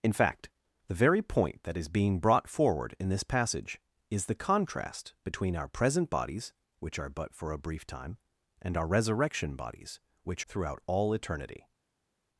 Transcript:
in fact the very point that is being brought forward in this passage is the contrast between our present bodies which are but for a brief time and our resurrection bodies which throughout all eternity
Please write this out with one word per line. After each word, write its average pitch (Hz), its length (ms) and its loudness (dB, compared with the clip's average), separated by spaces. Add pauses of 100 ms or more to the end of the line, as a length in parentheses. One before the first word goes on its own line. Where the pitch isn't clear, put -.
in 110 100 4
fact - 360 2 (380)
the 101 200 4
very 190 140 6
point - 420 0
that 85 140 -6
is 80 100 -4
being 98 320 4
brought 113 300 4
forward 80 500 2
in 95 80 -2
this 95 160 0
passage 117 560 -2 (300)
is 101 160 -2
the 107 100 -2
contrast - 800 -2 (100)
between 92 320 -2
our 73 140 -4
present 143 400 2
bodies 71 440 -4 (260)
which - 200 -6
are 71 100 -4
but 73 240 -8
for 78 180 -6
a 76 60 -4
brief 78 300 -6
time 69 300 -10 (440)
and 87 140 -2
our 82 120 0
resurrection 107 680 0
bodies - 440 -12 (240)
which 87 220 -6
throughout 80 420 -4
all 104 260 2
eternity - 540 -6 (720)